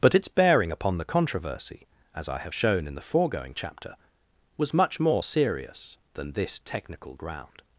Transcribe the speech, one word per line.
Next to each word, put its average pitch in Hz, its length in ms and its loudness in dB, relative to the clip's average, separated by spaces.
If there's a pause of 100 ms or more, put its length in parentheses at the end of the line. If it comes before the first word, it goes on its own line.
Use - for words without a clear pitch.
But 131 140 8
its 190 120 2
bearing 151 440 4
upon 90 260 0
the 82 80 -4
controversy, 85 800 -2 (280)
as 80 120 -6
I 65 120 -4
have - 160 -10
shown 95 340 2
in 71 80 -8
the 71 60 -8
foregoing 90 520 -2
chapter, - 440 -10 (600)
was 147 160 -2
much 165 280 2
more 151 240 4
serious 85 720 -2 (180)
than 73 200 -8
this - 300 -4
technical 76 500 -10
ground. 78 480 -12 (160)